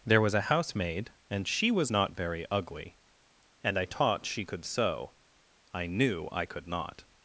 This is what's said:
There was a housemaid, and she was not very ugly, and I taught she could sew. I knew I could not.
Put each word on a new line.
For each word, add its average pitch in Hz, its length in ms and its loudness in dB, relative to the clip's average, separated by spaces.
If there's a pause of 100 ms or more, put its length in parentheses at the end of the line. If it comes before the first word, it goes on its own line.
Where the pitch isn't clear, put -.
There 110 160 8
was 107 120 4
a 104 80 4
housemaid, 95 720 0 (180)
and 98 180 -2
she - 240 0
was 165 200 2
not 101 260 4
very 85 360 -4
ugly, 82 460 -4 (640)
and 98 160 2
I 92 60 2
taught 110 420 0
she - 180 -6
could 87 220 -8
sew. 82 460 -2 (600)
I 87 140 -4
knew 92 460 0
I 85 120 -2
could 82 240 -8
not. 85 380 -6 (180)